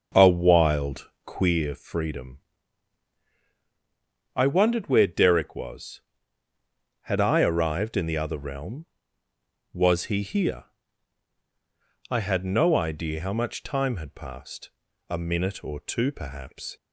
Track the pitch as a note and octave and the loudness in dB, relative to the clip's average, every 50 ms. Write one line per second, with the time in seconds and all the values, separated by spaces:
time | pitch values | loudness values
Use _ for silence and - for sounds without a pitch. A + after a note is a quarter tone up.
0 | _ _ - F#2+ G2 F#2 F2+ F2 F2 F2+ F2 E2+ E2 D2+ D2+ D2 C#2+ C#2+ C#2 - | _ _ 6 6 8 8 6 6 6 6 6 6 6 4 2 0 -2 -4 -6 -8
1 | - - _ _ _ - - - F#2+ F2+ E2+ E2 D2+ D2 D2 - - - - E2+ | -14 -20 _ _ _ -16 -4 0 0 2 2 2 -2 -4 -6 -10 -14 -8 -6 -4
2 | D#2+ D#2+ C#2+ C2+ B1+ C2 C2 C2+ _ _ _ _ _ _ _ _ _ _ _ _ | -4 -4 -6 -8 -12 -14 -18 -20 _ _ _ _ _ _ _ _ _ _ _ _
3 | _ _ _ _ _ _ _ _ _ _ _ _ _ _ _ _ _ _ _ _ | _ _ _ _ _ _ _ _ _ _ _ _ _ _ _ _ _ _ _ _
4 | _ _ _ _ _ _ _ - C3 C#3 C#3+ F3+ G#3 A#3 A#3 A#3 - - C3+ A2+ | _ _ _ _ _ _ _ 0 0 2 4 4 2 2 2 -2 -2 2 4 4
5 | G#2 F#2 - - F#2+ F2+ F2 E2+ D#2 - - - B1+ B1 A#1+ - - - - - | 4 4 4 4 6 6 6 4 2 -2 -8 -10 -10 -10 -10 -12 -16 -18 -18 -20
6 | _ _ _ _ _ _ _ _ _ _ _ _ _ _ _ _ _ _ _ _ | _ _ _ _ _ _ _ _ _ _ _ _ _ _ _ _ _ _ _ _
7 | _ - G#2+ F#2+ G2+ G#2+ C#3 E3 C3+ F2+ E2 E2+ E2 D#2+ D2+ E2+ G#2 A2+ - G2+ | _ -4 0 0 2 2 2 2 2 2 2 2 0 0 0 -2 -4 -2 -2 -4
8 | E2 E2 D#2+ D#2 D#2 D#2 D#2+ D2 C#2 C#2+ C#2 C#2 D2 F2+ A#2+ D3+ E3 _ _ _ | -2 0 -2 -2 -2 -4 -6 -6 -6 -8 -8 -8 -10 -10 -10 -12 -14 _ _ _
9 | _ _ _ _ _ _ _ _ _ _ _ _ _ _ - F2 F2+ F2+ F2 E2+ | _ _ _ _ _ _ _ _ _ _ _ _ _ _ -2 2 4 4 4 2
10 | - - G#2 G2+ G#2 - - G3+ F#3+ C#3+ B1 A#1+ - _ _ _ _ _ _ _ | 0 -4 -4 -4 -4 -2 -2 -2 -2 -2 -4 -6 -14 _ _ _ _ _ _ _
11 | _ _ _ _ _ _ _ _ _ _ _ _ _ _ _ _ _ _ _ _ | _ _ _ _ _ _ _ _ _ _ _ _ _ _ _ _ _ _ _ _
12 | _ - C3 A#2 G2+ G2 G2 F2+ F#2 F#2 F#2+ A2 D3 F3+ D#3+ G#2+ E2 D#2+ D#2+ D#2+ | _ -4 -4 -4 -2 0 -2 -2 -2 0 0 2 2 4 2 2 0 -2 -4 -4
13 | E2+ D#2 D#2 D#2 E2 F#2+ G#2 A2+ A#2+ A2+ - - _ - - C3+ C#3 C3 A#2+ F2+ | -4 -4 -4 -4 -4 -4 -2 -2 -4 -4 -6 -12 _ -6 -4 -2 -2 -2 -4 -6
14 | D#2 C#2+ _ - - C2+ B1+ C2 - - - - - - _ _ _ _ _ _ | -8 -10 _ -12 -12 -12 -12 -12 -14 -16 -18 -18 -18 -20 _ _ _ _ _ _
15 | _ _ F2+ F2 E2+ E2+ E2+ E2+ F2+ F#2+ - - - D2+ D2 D2 _ - - - | _ _ -6 -4 -2 -2 -2 0 -2 -2 -4 -6 -10 -8 -8 -8 _ -6 -4 -2
16 | A#2 C#3 C#3 - D#2 C2+ C2+ C#2 C2+ C2 _ - - - - _ _ _ | -2 -2 -2 -6 -10 -10 -8 -12 -12 -14 _ -16 -16 -16 -16 _ _ _